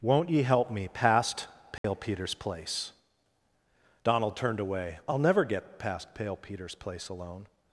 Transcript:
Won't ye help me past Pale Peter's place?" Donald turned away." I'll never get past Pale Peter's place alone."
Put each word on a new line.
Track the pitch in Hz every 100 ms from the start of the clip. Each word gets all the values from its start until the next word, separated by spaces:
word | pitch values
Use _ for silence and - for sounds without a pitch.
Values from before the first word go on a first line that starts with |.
Won't | 110 143 175
ye | 156
help | 131 127 123
me | 107 95
past | - 120 113 - - - - -
Pale | - 104 98
Peter's | - 95 92
place?" | - 104 85 78 - - _ _ _ _ _ _ _ _ _ _ _
Donald | 113 117 107 101
turned | 123 107
away." | 98 95 90 80 -
I'll | 139
never | 156 190
get | 131 98 - -
past | 113 92 -
Pale | - 104 92
Peter's | - 98 90
place | - 101 87 -
alone." | 90 87 90 104 _ _